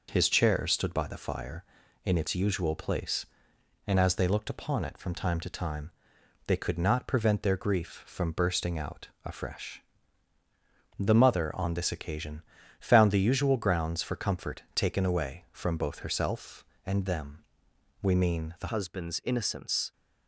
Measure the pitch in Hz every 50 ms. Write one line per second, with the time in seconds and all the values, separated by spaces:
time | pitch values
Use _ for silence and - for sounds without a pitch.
0 | _ - - 95 85 - - - 120 113 98 80 78 80 - - - 90 87 80
1 | 76 - - - - - 71 - 60 64 76 85 - _ _ - _ _ _ _
2 | _ 101 90 82 78 - - 90 95 104 98 - 90 78 78 - - - 90 -
3 | - - - - - _ _ _ _ _ _ _ _ _ _ _ _ - 98 95
4 | 92 92 - - 92 90 98 107 - - - - - - 143 113 85 71 - -
5 | - 92 87 - - 92 85 85 - 90 - - 90 80 76 76 73 - _ _
6 | _ _ _ _ _ _ _ _ _ - 95 - - - 87 90 85 98 117 127
7 | - - - 120 107 110 104 104 - 101 95 90 - 104 101 90 87 - - -
8 | - - - - 87 82 80 - 87 90 - - - 87 85 78 76 - - -
9 | - - _ _ _ - - - - 64 - - - - - - _ _ _ _
10 | _ _ _ _ _ _ _ _ _ _ _ _ _ _ _ _ _ _ _ -
11 | 101 104 110 113 123 131 113 90 80 78 - 85 90 87 85 85 85 - 82 -
12 | - - 78 78 80 76 76 80 - _ - - - - - _ - - 120 113
13 | 107 104 98 98 95 110 135 123 143 139 135 117 - 104 90 85 80 80 85 -
14 | - - 90 - - 101 92 - - 78 71 - - _ _ - - 90 - 101
15 | 92 92 90 85 73 67 69 85 - _ _ - - 90 85 78 78 73 - -
16 | - 80 - - 85 78 110 - - - - - - _ _ _ _ 95 98 101
17 | 95 95 87 78 71 71 73 76 _ _ _ _ _ _ _ _ _ _ _ _
18 | - 95 92 90 90 87 85 82 80 82 85 - - 87 117 110 98 - - 95
19 | 85 85 85 - _ 117 127 120 - - - 69 - - - - - - _ _
20 | _ _ _ _ _